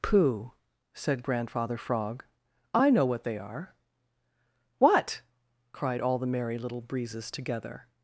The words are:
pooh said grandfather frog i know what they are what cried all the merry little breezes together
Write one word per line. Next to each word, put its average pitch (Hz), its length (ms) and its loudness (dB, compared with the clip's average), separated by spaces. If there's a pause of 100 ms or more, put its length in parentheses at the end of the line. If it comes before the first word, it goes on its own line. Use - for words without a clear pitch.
pooh 123 520 2 (420)
said 135 260 -2
grandfather 120 560 -2
frog 113 480 -4 (480)
i 269 160 4
know 190 160 6
what 123 180 -2
they 110 140 -4
are 107 380 -12 (1040)
what - 420 4 (520)
cried 123 280 -2
all 127 180 0
the 127 80 -2
merry 123 320 -2
little 120 220 -6
breezes 117 500 -6
together 120 560 -8 (180)